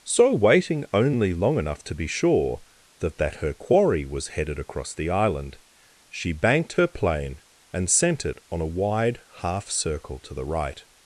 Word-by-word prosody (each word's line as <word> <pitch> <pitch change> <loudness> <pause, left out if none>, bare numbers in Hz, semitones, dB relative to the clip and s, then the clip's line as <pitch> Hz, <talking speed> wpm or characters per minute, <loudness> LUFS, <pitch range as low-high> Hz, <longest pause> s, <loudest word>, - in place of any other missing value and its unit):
So 480 +1 +5
waiting 165 -5 +4
only 105 -4 +3
long 85 - +2
enough 75 -1 -5
to - - -7
be - - -5
sure - - +1 0.4
that - - -4
that - - -1
her - - -4
quarry 70 - +3
was 70 0 -7
headed 75 -1 -5
across 75 - -8
the 80 +3 -4
Island, 90 -9 -1 0.5
she 90 - -5
banked 150 - +2
her 175 -1 +4
plane 75 - -3 0.3
and 90 0 -3
sent 170 - +5
it - - -6
on 85 - -4
a 80 0 -4
wide 110 +6 0 0.2
half 95 +3 -5
circle 65 - -3
to - - -16
the 65 - -8
right. 80 +3 -5
90 Hz, 175 wpm, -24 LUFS, 75-115 Hz, 0.5 s, So